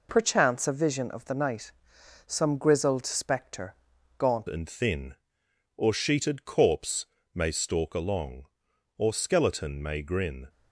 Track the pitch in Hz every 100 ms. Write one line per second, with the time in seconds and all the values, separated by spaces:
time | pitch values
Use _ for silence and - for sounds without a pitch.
0 | - 226 226 220 139 123 - 139 160 135
1 | 123 120 - 135 143 110 - _ _ -
2 | - - - - 156 139 151 143 143 131
3 | - - - 131 _ - 95 _ _ _
4 | _ _ 131 117 - 80 82 - 120 73
5 | 67 - _ _ _ _ _ - 110 107
6 | - 147 - 139 - - 113 - - -
7 | - _ _ 87 82 - - 85 80 87
8 | 85 98 71 64 67 _ _ _ _ -
9 | 110 - - 180 120 - 78 71 73 76
10 | 73 92 90 65 65 _ _